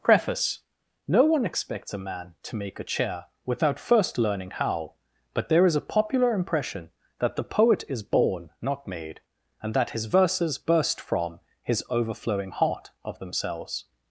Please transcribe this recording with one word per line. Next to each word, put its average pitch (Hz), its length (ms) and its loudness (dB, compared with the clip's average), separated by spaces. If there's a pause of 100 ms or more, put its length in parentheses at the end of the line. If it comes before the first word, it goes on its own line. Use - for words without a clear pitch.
Preface - 600 2 (460)
No 208 180 6
one 311 200 2
expects - 480 -6
a 104 40 -4
man 92 360 -8 (100)
to - 120 -8
make 101 240 -6
a 107 40 -6
chair 95 420 -4 (200)
without 139 340 0
first - 380 2
learning 101 340 0
how, 87 420 -4 (400)
but 113 140 -2
there 170 180 4
is 165 100 2
a 147 60 0
popular 247 520 0
impression 170 560 -4 (300)
that 120 160 0
the 131 80 -2
poet 226 440 4
is 123 140 -4
born, 101 480 0 (120)
not 135 260 -4
made, 82 340 -8 (400)
and 110 120 -6
that 127 180 0
his 113 140 -4
verses 170 520 2
burst - 420 0
from 85 400 -4 (240)
his 117 260 0
overflowing 110 600 -2
heart - 400 -2 (160)
of 104 140 -8
themselves. 85 680 -8 (240)